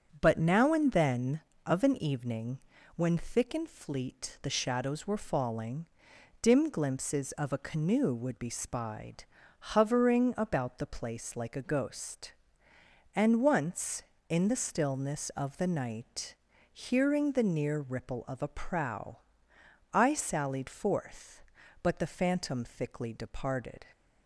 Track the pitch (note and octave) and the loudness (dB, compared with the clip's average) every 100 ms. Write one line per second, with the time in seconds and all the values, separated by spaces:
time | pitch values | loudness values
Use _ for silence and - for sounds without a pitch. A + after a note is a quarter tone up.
0 | _ - - - D#3+ G3 C#4 D#4+ D4 F3 | _ 4 4 6 4 6 6 6 4 4
1 | D3 B2 B2+ D#3 _ _ - E3+ C#4 C4+ | 4 2 -2 -4 _ _ -2 4 4 2
2 | D#3+ C3+ B2 A2+ A#2 C3 _ - - - | 0 -2 -2 -4 -4 -8 _ -20 -16 0
3 | E3+ E3+ - A3+ B3 D#4+ E4 - - C3+ | 2 2 2 0 0 -2 -6 -10 -6 -4
4 | B2+ - - - C#3 - - B2 C3+ D3 | -4 -8 -14 -8 -4 -4 -2 -2 -2 -4
5 | - G#3 - D#3 B2 A2+ A2+ C#3 E3 _ | -4 -6 -2 0 0 -2 -4 -6 -10 _
6 | - - - - A3+ B3+ D#4+ - C#3+ C3 | -20 -20 -20 0 6 6 4 0 0 -2
7 | - C#3+ C3+ - C#3+ C#3 - D#3 D#3 B3+ | -2 -2 -4 -4 -2 -2 -4 -2 2 2
8 | A3 A#2 B2+ B2 A#2+ - - B2 A2+ A2 | 2 0 -4 -6 -8 -8 -6 -4 -4 -8
9 | A#2 A2+ - - - _ - G#3+ G#3+ A#3+ | -12 -16 -20 -20 -20 _ 0 2 4 4
10 | B3 A#3+ B3 - A3 D3 B2 - D3 - | 4 4 2 0 -2 0 -2 -6 -8 -6
11 | A#2 A2+ - A#2+ A#2 C#3 B2 D3 G#2+ - | -6 -6 -8 -8 -6 -8 -2 -2 -2 -8
12 | - - - _ _ _ _ - - - | -12 -14 -18 _ _ _ _ -20 -20 -20
13 | _ - A3 A3+ C#4 A3+ D3+ - - - | _ 2 4 6 4 4 0 -4 -8 -8
14 | _ _ _ E3 F#3+ B3+ - - C#3+ C3+ | _ _ _ 2 2 0 -2 0 0 0
15 | C#3 D3 - - C#3 - F#3 E3 B2 A2 | -4 -4 -8 -6 -6 -2 -2 0 -2 -6
16 | - - - - _ _ _ - - B3 | -10 -12 -12 -14 _ _ _ -18 0 2
17 | C#4 D4 D4 C4 G#3+ D#3+ D3 D3+ C3+ B2+ | 4 2 2 2 2 2 0 -2 -4 -6
18 | - B2 - C3 D3 - - F3+ C3+ G#2 | -4 -8 -6 -6 -6 -6 -4 -2 -2 -4
19 | - - _ _ _ - - _ _ F#3 | -10 -16 _ _ _ -20 -20 _ _ 4
20 | B3+ D4 - D#3+ C#3 C3+ C3 - G#3 E3 | 4 2 -2 -2 -2 -4 -6 -4 0 0
21 | - - - - - - - - F3 - | -2 -18 -20 -20 -20 -20 -20 -2 -2 0
22 | E3+ - F3+ F3+ - B2+ A#2 - B2+ - | -4 0 0 0 -2 -4 -6 -6 -8 -6
23 | A#2 A2+ A2+ - C3+ C3 - - - _ | -8 -6 -8 -4 -2 -2 -4 -16 -20 _
24 | _ _ | _ _